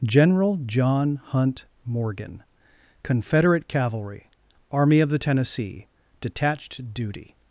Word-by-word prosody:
"General 185 - +5
John 135 +5 +1
Hunt 130 -1 -1 0.2
Morgan, 115 -4 -6 0.6
Confederate 155 +7 +2
Cavalry, 110 -7 -4 0.4
Army 145 +2 +5
of 155 -2 +3
the 150 0 0
Tennessee, 130 -7 -2 0.3
detached 140 -4 -4
duty!" 105 -2 -9
135 Hz, 95 wpm, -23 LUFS, 120-150 Hz, 0.6 s, General